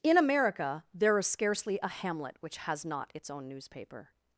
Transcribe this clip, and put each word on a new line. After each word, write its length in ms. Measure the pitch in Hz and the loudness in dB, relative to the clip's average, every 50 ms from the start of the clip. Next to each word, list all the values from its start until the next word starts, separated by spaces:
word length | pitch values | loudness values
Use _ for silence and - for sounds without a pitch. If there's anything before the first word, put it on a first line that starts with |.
| - | 6
In 140 | 311 330 | 8 6
America 640 | 359 311 269 277 285 262 208 190 - 156 139 139 156 - _ - | 8 6 6 4 4 4 2 2 0 -4 -4 -4 -6 -10 _ -2
there 240 | 175 208 214 208 202 | 2 4 4 4 4
is 80 | 185 | 2
scarcely 500 | - - - 226 208 208 - - 220 190 202 - | 0 -2 0 0 0 0 -2 -2 -4 -2 -2 -2
a 40 | |
hamlet 480 | 185 - - - 185 165 156 147 131 - _ | -4 -4 -4 -4 -4 -4 -4 -6 -8 -10 _
which 180 | - 156 - | -12 -12 -12
has 260 | - - 170 156 151 160 | -8 -4 -4 -4 -4 -4
not 300 | 165 151 139 120 - | -6 -6 -6 -6 -8
its 160 | - 156 - - | -12 -14 -12 -10
own 200 | 143 143 135 131 | -10 -10 -10 -10
newspaper. 640 | 135 135 - - - 135 - _ 127 120 151 _ _ _ _ _ _ | -12 -12 -14 -14 -14 -14 -14 _ -14 -16 -16 _ _ _ _ _ _